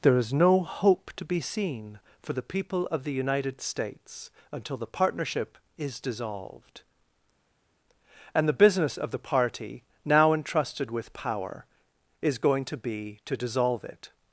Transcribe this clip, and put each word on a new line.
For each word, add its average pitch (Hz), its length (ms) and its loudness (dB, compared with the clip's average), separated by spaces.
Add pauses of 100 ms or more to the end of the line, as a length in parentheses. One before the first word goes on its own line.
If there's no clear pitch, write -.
There 131 160 6
is 117 160 0
no 180 280 4
hope 185 560 0
to 165 80 -10
be 175 160 -4
seen 113 580 -6 (240)
for 147 100 -6
the 123 80 -2
people 190 460 -4
of 160 160 -4
the 147 100 -4
United 135 480 -2
States - 680 -8 (200)
until 131 260 -8
the 113 100 -6
partnership 165 720 -2 (200)
is 143 220 -8
dissolved. 107 800 -8 (1500)
And 156 140 4
the 143 60 2
business 180 420 6
of - 160 -4
the 113 60 -4
party 120 680 -2 (200)
now 156 280 6
entrusted 143 580 -2
with 113 220 -4
power 104 540 -6 (540)
is 139 180 0
going 139 260 2
to 151 120 -8
be 107 480 -8
to 135 120 -4
dissolve 123 480 0
it. - 240 -14 (240)